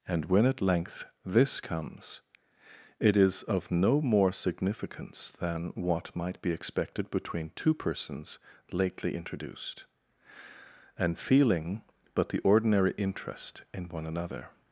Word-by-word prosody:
And 85 Hz, -4 st, -1 dB
when 95 Hz, +6 st, +5 dB
at 130 Hz, +1 st, +2 dB
length 90 Hz, -3 st, 0 dB, 0.2 s
this 115 Hz, +9 st, +4 dB
comes, 80 Hz, -2 st, -7 dB, 0.8 s
it 105 Hz, -1 st, +5 dB
is 95 Hz, -1 st, +5 dB
of 95 Hz, -5 st, -2 dB
no 100 Hz, +12 st, +4 dB
more 105 Hz, -8 st, +4 dB
significance 95 Hz, +2 st, -3 dB
than 85 Hz, 0 st, -4 dB
what 85 Hz, -2 st, -3 dB
might 90 Hz, +1 st, -5 dB
be 90 Hz, -, 0 dB
expected 80 Hz, -, -2 dB
between 80 Hz, -2 st, -4 dB
two 155 Hz, -, +3 dB
persons 75 Hz, -, -4 dB, 0.3 s
lately 95 Hz, 0 st, -1 dB
introduced, -, -, -8 dB, 1.1 s
and 85 Hz, -1 st, 0 dB
feeling 110 Hz, -, +3 dB, 0.3 s
but -, -, +1 dB
the -, -, -1 dB
ordinary 105 Hz, -2 st, +5 dB
interest 95 Hz, -2 st, -4 dB
in 90 Hz, -2 st, -7 dB
one 80 Hz, -2 st, -7 dB
another! 85 Hz, +2 st, -6 dB
95 Hz, 125 wpm, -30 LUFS, 85-105 Hz, 1.1 s, when